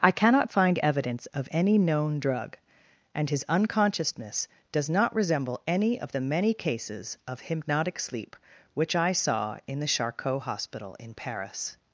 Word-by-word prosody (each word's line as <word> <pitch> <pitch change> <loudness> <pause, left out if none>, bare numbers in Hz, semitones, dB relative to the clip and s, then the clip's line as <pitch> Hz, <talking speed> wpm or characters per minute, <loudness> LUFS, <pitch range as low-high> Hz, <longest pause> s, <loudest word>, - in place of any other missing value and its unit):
I 180 - +9
cannot 230 +8 +5
find 185 -3 +4
evidence 140 -6 0
of 135 -2 -6
any 190 +6 +4
known 150 -5 +2
drug, 135 -3 -2 0.6
and 150 -1 -1
his 145 -2 -1
unconsciousness 185 - +1 0.2
does 150 -1 0
not 205 +8 +3
resemble 155 - 0
any 215 +8 +2
of - - -9
the 135 - -2
many 170 +12 +2
cases 110 - -5
of 130 -1 -8
hypnotic 160 +2 -2
sleep 115 -4 -6 0.4
which 155 +4 0
I 170 +2 +3
saw 110 - 0
in 135 +1 -5
the 150 - -3
Charcot 130 +1 0
Hospital 100 -3 -7
in 115 -1 -14
Paris. - - -6
150 Hz, 155 wpm, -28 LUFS, 130-180 Hz, 0.6 s, I